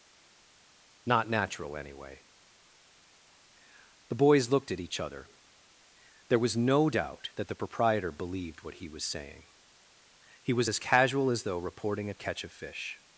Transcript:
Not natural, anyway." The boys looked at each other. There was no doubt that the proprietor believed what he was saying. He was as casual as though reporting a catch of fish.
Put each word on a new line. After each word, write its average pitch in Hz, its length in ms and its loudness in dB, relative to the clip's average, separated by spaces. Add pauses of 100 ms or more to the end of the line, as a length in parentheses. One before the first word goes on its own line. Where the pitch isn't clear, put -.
(1040)
Not 117 240 4
natural, 95 480 -2
anyway." 69 440 -14 (1900)
The 120 60 -2
boys 139 340 6
looked 135 220 2
at 87 80 -4
each 87 200 -8
other. 71 280 -10 (1000)
There 120 100 6
was 113 180 2
no 135 320 4
doubt 85 460 -4
that 104 120 -6
the 101 80 -6
proprietor 104 560 0
believed 87 500 -8
what 78 140 -14
he 85 140 -12
was 73 140 -10
saying. 71 440 -10 (960)
He 131 100 0
was 117 160 2
as 110 120 -2
casual 131 520 4
as 117 120 0
though 90 160 -2
reporting 104 500 -4
a 98 60 -8
catch - 280 -6
of 87 80 -12
fish. - 500 -14 (160)